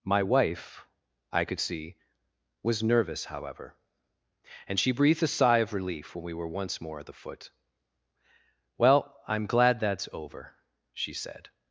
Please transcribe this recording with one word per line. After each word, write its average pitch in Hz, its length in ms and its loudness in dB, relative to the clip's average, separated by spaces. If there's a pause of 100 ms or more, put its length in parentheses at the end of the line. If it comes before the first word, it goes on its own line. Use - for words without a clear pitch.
My 101 200 2
wife, 98 640 0 (420)
I 87 140 0
could 87 160 -4
see, 82 360 -8 (640)
was 110 200 0
nervous, 110 440 2
however; 69 500 -10 (880)
and 98 140 -2
she 127 120 0
breathed 143 300 4
a 160 60 2
sigh 123 300 4
of 107 160 0
relief 92 420 -4
when 85 80 -6
we 85 80 -6
were 85 160 -6
once 95 320 -6
more 78 180 -8
at 73 100 -12
the - 140 -16
foot. - 300 -14 (1300)
"Well, 131 500 4
I'm 107 220 -2
glad 120 340 4
that's 101 320 -2
over," 73 440 -12 (360)
she - 220 -8
said. - 340 -12 (220)